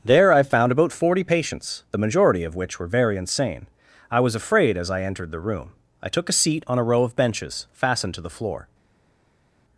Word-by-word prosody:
There 160 - +7
I 140 - +7
found 125 -3 +2
about 160 +6 +3
forty 180 +3 +1
patients, 170 -3 -3
the - - -4
majority 105 -5 +3
of 80 0 -9
which 90 0 -7
were 90 - -8
very 115 +1 +1
insane. 90 -1 -3 0.5
I 120 - +4
was 125 -2 +2
afraid 115 - +2
as 85 +1 -5
I 95 0 -3
entered 90 -4 -8
the 80 - -8
room; 110 0 -7 0.3
I - - -8
took 170 +1 -3
a 190 - +4
seat 155 -1 +3
on 125 0 0
a 120 - +1
row 120 +1 +3
of 125 -1 -4
benches 115 -4 -2
fastened - - -1
to - - -11
the - - -12
floor. - - -8
120 Hz, 210 wpm, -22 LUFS, 95-150 Hz, 0.5 s, There